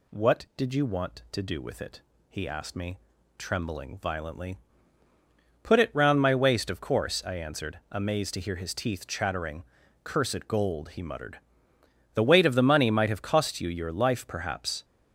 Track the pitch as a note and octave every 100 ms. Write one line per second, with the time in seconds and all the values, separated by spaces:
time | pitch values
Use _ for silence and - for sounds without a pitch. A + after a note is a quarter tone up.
0 | _ G#2 A2 D3 - - C3 C3+ C#3 F#2
1 | F#2 - - - F#2+ D#2 A#1+ - - -
2 | _ _ _ - D#2+ D2+ - F#2 F2 F#2
3 | _ _ _ - - F#2+ E2 D2+ C2+ G2
4 | F2 D#2 D#2 - F#2 F#2+ _ _ _ _
5 | _ _ _ _ _ _ - A#3 A3+ D3
6 | D3 C#3+ C3+ C3 C3+ A2+ - F2+ - B2+
7 | D2 - - F2+ D#2 D#2 D#2 E2 _ G2+
8 | G2+ G#2 F#2+ F#2+ F#2+ F2+ F#2 - A#2+ F#2+
9 | - - G2+ F#2 E2 E2 - _ _ _
10 | - D#3+ B2+ F#2+ - G#2+ G2+ D#2+ - -
11 | E2+ B1+ A#1 - _ _ _ _ _ _
12 | _ - A2+ F3+ E3 B2+ B2+ D3 A#2+ A2
13 | G#2+ G#2+ - D#3 D3 - F2 E2+ E2 E2
14 | B2+ B2 - E2+ E2 B1+ - - _ _
15 | _